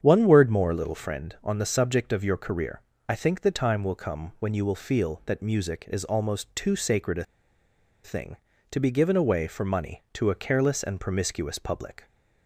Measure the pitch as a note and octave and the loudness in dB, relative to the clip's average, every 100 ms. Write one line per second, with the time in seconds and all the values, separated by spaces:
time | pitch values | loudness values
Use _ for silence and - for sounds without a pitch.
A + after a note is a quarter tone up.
0 | E3+ G3 A3 D3 C3 G#2 F2 E2+ D2 D#2+ | 8 6 8 8 8 4 2 0 -4 -6
1 | - C#2+ D#2+ - - G#2 G#2 - B2 B2+ | -6 -6 -8 -10 -6 -4 -2 0 2 0
2 | - G#2 G2 F#2 - F2 D2+ - _ _ | 0 -2 0 -2 -2 -4 -4 -8 _ _
3 | - A#2 D#3+ F#3 G3+ - B2 G#2 G2 F2+ | -8 -2 0 2 -2 0 0 0 -2 -4
4 | - D#2 D#2+ - G#2+ G#2 G2+ F#2+ - C3 | -6 -8 -10 -6 -2 0 -2 -4 -2 0
5 | E2 D#2 - G2+ G#2+ A2 F2 E2 - G2+ | 0 -4 -6 -4 -2 -2 -2 -8 -6 -6
6 | - G#2+ G#2+ G2+ - - G3 G3 - G#2+ | -2 -2 0 -4 -6 -6 -4 -2 0 -2
7 | - E2+ E2 _ _ _ _ _ _ _ | 0 -6 -6 _ _ _ _ _ _ _
8 | - E2 - - _ _ _ C#3 C3+ B2 | -10 -10 -10 -16 _ _ _ -2 0 2
9 | E3 F#3+ C#3 F2 D#2 - G2 F#2+ D2+ - | 2 2 2 2 0 -4 -2 -2 -4 -14
10 | _ - G#2+ F#2 - C3 C#3 C3+ - G2 | _ -2 0 0 -2 2 2 0 -6 -6
11 | - F#2+ F2+ - D2 - - E2+ - - | -4 -2 -2 -4 -8 -8 -6 -8 -8 -16
12 | - _ _ _ | -20 _ _ _